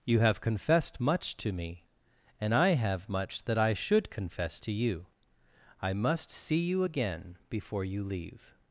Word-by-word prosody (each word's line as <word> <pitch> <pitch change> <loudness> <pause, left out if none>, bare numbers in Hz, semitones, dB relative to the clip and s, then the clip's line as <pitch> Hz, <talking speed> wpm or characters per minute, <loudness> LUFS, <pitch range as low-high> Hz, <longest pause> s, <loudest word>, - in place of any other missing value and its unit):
You 115 -2 +5
have 110 -4 +5
confessed 140 +10 +2
much 150 +8 +1
to 105 - -2
me 85 -2 -7 0.6
and 105 +2 +2
I 175 +9 +7
have 100 - +1
much 95 -2 -3
that 115 -2 0
I 110 0 +5
should 210 - +2
confess 85 -5 -5
to 110 - -4
you. 105 -5 -1 0.8
I 95 0 0
must 125 +12 0
see 155 - +1
you 180 +2 +1
again 100 - -3
before 105 -2 -4
you 100 +2 -4
leave." 95 -4 -9
110 Hz, 165 wpm, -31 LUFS, 95-130 Hz, 0.8 s, I